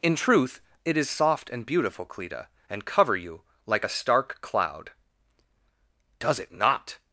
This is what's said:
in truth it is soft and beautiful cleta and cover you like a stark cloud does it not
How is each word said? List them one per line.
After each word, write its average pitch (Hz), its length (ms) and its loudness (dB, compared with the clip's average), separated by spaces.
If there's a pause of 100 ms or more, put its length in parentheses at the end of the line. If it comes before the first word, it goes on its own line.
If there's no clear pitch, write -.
in 165 140 2
truth 156 460 2 (220)
it 156 140 0
is 147 120 0
soft 156 400 0
and 120 160 -8
beautiful 117 400 -2
cleta 78 420 -10 (220)
and 101 160 -8
cover 147 300 4
you 87 280 -8 (220)
like 107 200 0
a 104 60 -6
stark - 520 0
cloud 82 500 -4 (1300)
does 143 200 0
it - 140 -12
not - 460 -2 (140)